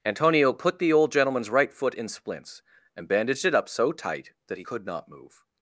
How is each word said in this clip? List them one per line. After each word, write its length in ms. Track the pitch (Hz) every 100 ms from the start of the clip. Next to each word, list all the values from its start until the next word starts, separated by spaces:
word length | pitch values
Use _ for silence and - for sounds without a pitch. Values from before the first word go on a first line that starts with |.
Antonio 480 | - 104 160 160 135
put 280 | - 175 180
the 120 | 170
old 200 | 156 151
gentleman's 380 | 147 135 127 107
right 220 | 127 143
foot 220 | - 127
in 140 | - 110
splints 560 | - - 80 - - _ _ _
and 120 | - 87
bandaged 380 | 98 113 131
it 80 | 185
up 160 | 135 -
so 220 | - 127
tight 400 | 160 87 76 - _ _
that 100 | 92
he 80 |
could 240 | 90 117
not 240 | 95 82 -
move. 340 | 71 69 _ _ _